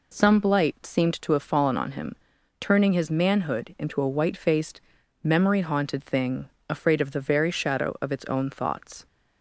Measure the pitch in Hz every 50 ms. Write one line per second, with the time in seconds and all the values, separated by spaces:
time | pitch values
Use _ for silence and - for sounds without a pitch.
0 | _ _ - - - 208 214 208 196 196 202 202 170 139 - _ - - - -
1 | 170 170 - - - - 156 143 - - 160 147 143 135 123 80 62 147 139 139
2 | - - - _ _ _ _ _ _ _ _ _ - - 202 202 202 196 185 175
3 | 160 156 160 160 175 190 202 208 175 147 123 113 117 - - - 147 147 - -
4 | 139 135 135 147 156 - - - - 170 156 156 160 - - - _ _ _ _
5 | _ _ _ _ - 156 160 170 190 196 202 202 180 156 147 143 143 139 - 139
6 | - - - 131 131 127 131 139 139 - _ _ _ - - - - 170 160 147
7 | 147 139 - 143 139 - 147 147 156 175 175 - - 151 135 131 - - - -
8 | - 139 139 - - - 131 135 135 139 - - 123 90 65 - - - - -
9 | - _ _ _ _ _ _ _